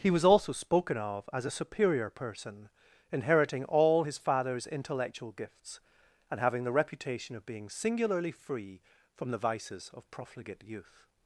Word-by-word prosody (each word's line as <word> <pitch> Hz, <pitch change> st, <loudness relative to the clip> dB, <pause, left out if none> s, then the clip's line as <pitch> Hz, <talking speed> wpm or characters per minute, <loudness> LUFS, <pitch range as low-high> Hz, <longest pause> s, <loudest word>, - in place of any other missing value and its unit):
He 195 Hz, -, +4 dB
was 175 Hz, -1 st, +3 dB
also 205 Hz, +3 st, +8 dB
spoken 175 Hz, -5 st, +1 dB
of 100 Hz, -2 st, -6 dB
as 130 Hz, 0 st, -4 dB
a 145 Hz, -, -3 dB
superior 160 Hz, -, +1 dB
person, 105 Hz, -2 st, -11 dB, 0.4 s
inheriting 145 Hz, -4 st, +3 dB
all 160 Hz, +2 st, +5 dB
his 150 Hz, -1 st, -6 dB
father's 130 Hz, -2 st, 0 dB
intellectual 130 Hz, -5 st, -6 dB
gifts, -, -, -13 dB, 0.5 s
and -, -, -5 dB
having 125 Hz, 0 st, +1 dB
the 120 Hz, -, -2 dB
reputation 145 Hz, -5 st, -2 dB
of 105 Hz, -4 st, -14 dB
being 105 Hz, -4 st, -11 dB
singularly 220 Hz, -, -1 dB
free 95 Hz, -, -10 dB, 0.3 s
from 125 Hz, -, -7 dB
the 115 Hz, -, -3 dB
vices 115 Hz, -3 st, -4 dB
of -, -, -19 dB
profligate -, -, -14 dB
youth. 105 Hz, -2 st, -16 dB
130 Hz, 155 wpm, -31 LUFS, 110-160 Hz, 0.5 s, also